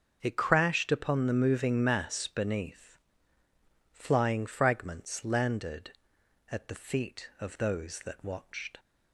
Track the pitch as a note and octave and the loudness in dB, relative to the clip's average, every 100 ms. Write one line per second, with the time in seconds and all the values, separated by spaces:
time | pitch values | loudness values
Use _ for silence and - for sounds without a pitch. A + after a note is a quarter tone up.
0 | _ _ B2 - - D#3 E3+ D#3+ - C#3+ | _ _ -2 0 4 6 6 2 0 -2
1 | - C#3 B2+ B2 C3 C3 B2+ A#2+ B2 A2+ | 2 0 2 4 4 4 2 2 2 0
2 | E2+ - - - G#2 G#2+ E2 - - - | -2 -6 -4 -2 -2 -2 -4 -12 -20 -20
3 | _ _ _ _ _ _ _ _ _ _ | _ _ _ _ _ _ _ _ _ _
4 | - C3 A#2 A2+ A2 - C3 A#2+ F2+ E2+ | 2 4 4 0 -4 2 2 2 -6 -10
5 | - - A2 A#2+ B2 A2+ F2+ D2+ - - | -10 -8 0 2 2 0 -6 -10 -14 -20
6 | _ _ _ _ _ B2 - - - C3+ | _ _ _ _ _ -10 -8 -14 -4 -4
7 | A#2+ - - - G2 - A2 F2+ E2 - | -4 -10 -18 -10 -10 -2 -2 -2 -6 -10
8 | - - G2 F#2+ _ - - - _ _ | -12 -10 -8 -8 _ -12 -12 -14 _ _
9 | _ | _